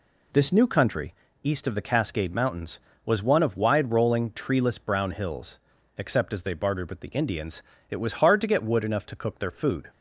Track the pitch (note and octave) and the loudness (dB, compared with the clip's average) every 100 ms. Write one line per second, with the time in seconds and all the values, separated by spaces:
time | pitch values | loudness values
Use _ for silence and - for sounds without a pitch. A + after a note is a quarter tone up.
0 | _ _ _ C#3+ C#3 F#3+ B3 E3+ A#2+ D#2+ | _ _ _ 2 4 4 4 4 2 0
1 | D2 _ _ _ C#3 D3 - G#2 - A#2+ | -8 _ _ _ -2 -2 -2 -4 0 2
2 | G#2+ A2+ F#2 F2 B2+ F2 E2 - _ _ | 2 0 -2 -2 -2 -4 -8 -10 _ _
3 | - A2+ G#2+ D3+ D3+ F#2 A2 D3 C3 A2+ | -2 0 2 2 2 2 2 2 2 2
4 | A#2 A#2 A#2 - - C3 B2 - - G2 | 4 2 -2 -6 -2 0 0 -2 -2 0
5 | G2 F2 F#2 C#2+ - - _ _ _ - | 0 -2 -4 -6 -10 -16 _ _ _ -10
6 | G2+ C3 G#2+ G2+ F#2+ E2 G2+ F#2+ E2+ F2 | 0 0 0 -4 -6 -2 -2 -2 -6 -10
7 | - C3 D3 D#2+ D#2+ - _ _ _ F#2 | -8 -4 -4 -4 -6 -10 _ _ _ -6
8 | A2+ - D#3+ G3+ G#3 G#3 A2 A#2 A2 G#2+ | -4 2 4 4 2 -2 0 0 0 -4
9 | - G#2 A2 - G2 - D3 E2 - _ | -6 -8 -8 -4 -6 -2 -2 -2 -8 _